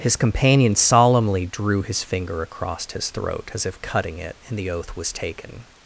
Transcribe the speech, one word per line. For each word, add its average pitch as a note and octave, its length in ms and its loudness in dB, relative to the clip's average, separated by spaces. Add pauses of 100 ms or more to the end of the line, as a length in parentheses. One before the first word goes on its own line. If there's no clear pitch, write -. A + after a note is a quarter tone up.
His A#2+ 140 2
companion C3 580 4
solemnly A#2 720 6
drew G2+ 380 -2
his F#2+ 180 -4
finger F2 400 -4
across - 500 -8
his - 200 -6
throat, E2+ 420 -6
as - 140 -4
if F#2 160 -8
cutting F2+ 340 -4
it, E2+ 180 -10 (140)
and A2 80 -4
the F#2 140 -4
oath E2+ 240 -6
was - 180 -6
taken. - 500 -10 (220)